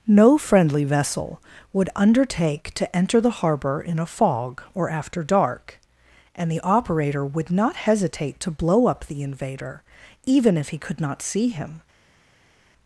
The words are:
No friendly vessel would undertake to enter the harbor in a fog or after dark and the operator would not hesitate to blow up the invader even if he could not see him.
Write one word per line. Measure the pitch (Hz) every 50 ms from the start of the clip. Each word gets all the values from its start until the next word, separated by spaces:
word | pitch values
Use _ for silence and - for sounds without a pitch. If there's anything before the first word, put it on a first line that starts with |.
| _
No | - 208 202 214 240 294
friendly | 302 - - 214 190 170 151 139 151 147
vessel | 139 147 143 139 - - - - - 160 - _ - - - - _ -
would | 196 190 170 -
undertake | - 196 214 226 254 277 262 - - 170 156 147 151 _ - -
to | - 180 - -
enter | 180 185 - - 233
the | 220 247
harbor | 220 - - 165 151 139 - 139 135 156
in | - 170 170 160
a | 165
fog | - - - - 180 135 113 123 123 131 - - - _
or | 185 170 -
after | 160 156 139 - - 180 156
dark | 139 190 196 165 127 120 - _ - - _ _ _ _ _ _ _ _ _ _ _ _
and | - 170 165
the | 160 165
operator | - 180 196 233 240 - 175 156 147 147 143 143 139
would | 139 139 160 156 -
not | 175 190 214 277 359
hesitate | - - 214 220 214 190 160 - - 156 139 - _
to | - 185
blow | 156 - 165 165 185 233 254
up | 202 143 - -
the | - 156 143
invader | 143 139 135 131 143 135 135 131 135 131 - - _ _ _ - - - - _ _
even | - 262 285 233 233 180
if | 156 143 -
he | -
could | 147 - - 160 -
not | 160 139 139 -
see | - - - 196 233 247
him. | 220 151 - - 156 160 _ _ _ _ _ _ _ _ _ _ _ _ _ _ _ _ _ _ _ _ _